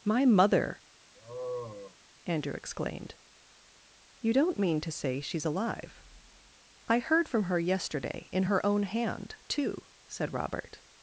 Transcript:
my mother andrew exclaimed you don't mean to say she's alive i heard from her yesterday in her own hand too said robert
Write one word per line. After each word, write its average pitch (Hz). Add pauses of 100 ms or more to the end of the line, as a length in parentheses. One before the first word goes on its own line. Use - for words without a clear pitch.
my 233
mother 202 (1400)
andrew 160
exclaimed - (1040)
you 226
don't 302
mean 170
to 160
say 135
she's 151
alive 185 (840)
i 233
heard 320
from 214
her 175
yesterday -
in 185
her 190
own 202
hand 208 (140)
too - (200)
said 156
robert - (200)